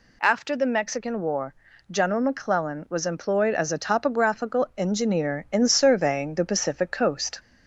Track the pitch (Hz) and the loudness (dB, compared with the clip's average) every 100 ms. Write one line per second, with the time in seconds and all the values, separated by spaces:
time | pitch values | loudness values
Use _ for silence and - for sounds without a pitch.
0 | _ _ 196 233 - 285 262 226 214 247 | _ _ 2 2 -2 -2 0 0 -2 -6
1 | 233 226 165 147 135 - _ - - 185 | -6 -4 -2 -2 -4 -12 _ -20 -6 0
2 | 180 214 254 269 - 180 156 147 - 175 | 2 2 0 -2 0 0 0 -6 -6 -4
3 | 175 165 - 196 214 - 156 156 - 220 | -2 -4 0 2 2 0 -2 -4 0 0
4 | 285 226 220 214 226 247 - - 185 208 | 0 2 0 0 -4 -2 -2 -2 -2 0
5 | 226 180 147 143 - 208 240 - 277 226 | 0 0 0 -4 -2 2 2 4 4 4
6 | 151 139 147 156 170 196 - 143 180 - | 2 0 -4 -2 -2 0 -2 -2 -4 0
7 | 226 143 - - _ _ | 0 0 -8 -10 _ _